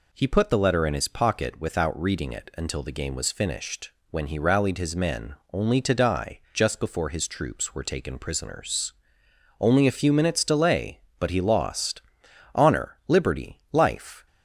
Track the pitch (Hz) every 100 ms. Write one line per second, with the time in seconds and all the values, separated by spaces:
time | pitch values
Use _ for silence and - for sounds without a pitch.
0 | _ - 135 - 208 107 98 87 80 71
1 | - - 117 - 64 - 80 - 80 -
2 | 92 92 69 57 - - 82 76 67 69
3 | 69 65 - - 101 64 - - - _
4 | _ 82 73 78 80 98 101 92 85 85
5 | 90 58 57 - _ 95 107 131 131 123
6 | 123 85 - - _ - 110 - 113 -
7 | 78 82 - - 65 - - - - 67
8 | 65 65 - 80 - - - - - _
9 | _ _ _ _ _ _ 104 135 135 -
10 | 147 147 165 160 - 151 170 98 57 -
11 | _ _ 85 90 92 107 64 - - -
12 | _ _ _ - - - 151 87 - _
13 | - 180 127 69 - - _ 147 131 55
14 | - - _ _